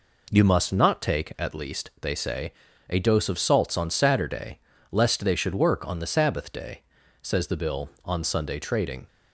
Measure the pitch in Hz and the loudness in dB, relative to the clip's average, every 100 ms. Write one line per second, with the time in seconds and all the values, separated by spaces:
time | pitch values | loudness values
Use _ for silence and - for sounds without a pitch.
0 | _ _ - 104 101 90 - 95 175 - | _ _ 2 6 6 6 2 4 4 2
1 | - 78 78 - 82 78 71 71 - _ | 0 -2 -2 -6 -6 -4 -8 -8 -10 _
2 | 73 73 - 62 80 _ _ _ - 92 | -6 -4 -4 -6 -8 _ _ _ -4 0
3 | 101 110 - 87 - 139 - - 82 - | 4 4 2 -2 2 2 2 -2 -2 2
4 | 139 131 76 58 57 - _ _ _ 101 | 2 2 -2 -4 -8 -14 _ _ _ 2
5 | 117 - 101 90 95 98 165 120 73 87 | 2 2 0 0 -2 0 0 0 -4 -6
6 | 82 - 151 80 - - 113 - _ _ | -2 0 0 -2 -8 -12 -12 -14 _ _
7 | _ _ - 95 85 82 80 69 78 _ | _ _ -2 -2 0 -2 -2 -4 -6 _
8 | - 87 80 82 76 76 - 117 80 65 | -4 -4 -2 -2 -2 -6 -4 -2 -2 -6
9 | - _ _ | -14 _ _